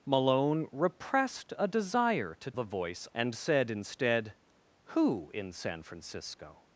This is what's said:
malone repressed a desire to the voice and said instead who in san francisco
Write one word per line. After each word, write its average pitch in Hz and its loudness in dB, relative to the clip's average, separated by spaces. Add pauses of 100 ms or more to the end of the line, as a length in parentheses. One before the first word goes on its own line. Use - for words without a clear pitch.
malone 135 4
repressed 180 0
a 202 2
desire 202 0
to - -8
the 123 -2
voice 92 -4
and 117 0
said 135 2
instead 110 0 (560)
who 202 2
in 98 -6
san 82 -6
francisco 82 -14 (120)